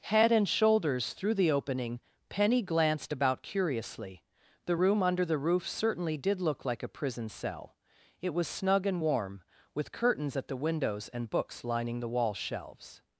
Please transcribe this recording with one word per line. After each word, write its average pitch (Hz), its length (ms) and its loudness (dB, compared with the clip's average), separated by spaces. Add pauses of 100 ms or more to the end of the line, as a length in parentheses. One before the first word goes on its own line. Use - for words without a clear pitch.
Head 220 300 4
and 220 160 4
shoulders 175 640 2
through 208 220 0
the 180 160 4
opening, 127 480 0 (280)
Penny 220 340 2
glanced 160 520 0
about 131 300 0
curiously. 117 800 -4 (420)
The 175 100 0
room 190 280 4
under 180 240 2
the 156 120 0
roof 170 300 0
certainly 170 480 -2
did 185 240 -2
look 160 240 -2
like 123 180 -2
a 120 60 -6
prison 123 400 -4
cell. 85 480 -8 (440)
It 180 100 -2
was 165 180 -2
snug 190 380 0
and 185 160 0
warm, 107 420 -2 (320)
with - 180 -4
curtains 147 440 0
at 131 120 -4
the 139 80 -4
windows 131 540 -2
and 120 200 -4
books - 340 -4
lining 120 360 -2
the 120 80 -6
wall 117 260 0
shelves. - 680 -10 (180)